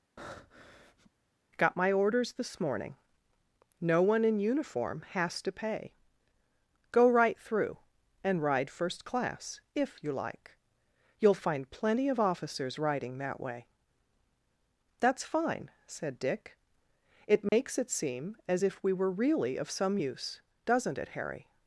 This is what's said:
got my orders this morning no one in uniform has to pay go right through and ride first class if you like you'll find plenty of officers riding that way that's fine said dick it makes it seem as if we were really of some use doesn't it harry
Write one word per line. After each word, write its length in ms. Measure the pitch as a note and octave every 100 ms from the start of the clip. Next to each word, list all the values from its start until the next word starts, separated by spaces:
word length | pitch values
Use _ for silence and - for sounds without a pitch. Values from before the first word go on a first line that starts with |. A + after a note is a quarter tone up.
| _ - - - - - - - - _ _ _ _ _ _ -
got 200 | E3 -
my 160 | F#3
orders 400 | G3 G3+ A#3+ A#3+
this 280 | - A#3+ -
morning 360 | E3 G#2+ E2 - _ _ _ _ _ _ _ _
no 220 | E3+ E3
one 220 | F#3+ A3
in 160 | A3+ G#3+
uniform 640 | G3+ C#4 - B2 G#2+ C#3+ -
has 300 | G3 F3 -
to 100 | -
pay 420 | - A3 G#3 - _ _ _ _ _ _ _ _ _ _
go 180 | A#3+ B3
right 300 | A#3+ A3+ -
through 400 | - G#3+ G#2 - _ _ _ _
and 180 | F#3+ F3+
ride 300 | D3 C3 C3+
first 320 | - F3 -
class 560 | - B3 G3 - - - _ C#4+
if 260 | C#4 -
you 100 | D3
like 440 | C3 A2+ - - _ _ _ _ _ _ _
you'll 160 | G#3 F#3+
find 360 | F3+ C#3+ C3+
plenty 380 | - A3 A#3 C#4
of 140 | A#3+
officers 580 | G3+ F3 D#3 - C3 C#3
riding 380 | D3+ C#3+ B2 C3
that 240 | C#3 -
way 260 | C3 A#2+ - _ _ _ _ _ _ _ _ _ _ _ _ _
that's 240 | A#3+ B3+ -
fine 440 | D#4+ D#4+ C3 C#3 _ -
said 340 | - D#3 B2+
dick 380 | C3 G#3 - _ _ _ _ _ _ _ -
it 160 | G#3
makes 340 | G3+ G#3+ - -
it 140 | B3
seem 460 | - C#3+ B2 E3 A3+ -
as 160 | F3+
if 220 | F#3+ -
we 100 | G3
were 180 | F#3 F#3+
really 460 | F#3 C4 D#4 B2 -
of 140 | D#3
some 260 | - G3 G3+
use 460 | C#3 A#2+ - - _ _ -
doesn't 320 | B3 G#3 -
it 120 | -
harry 380 | - D2+ C2+ - _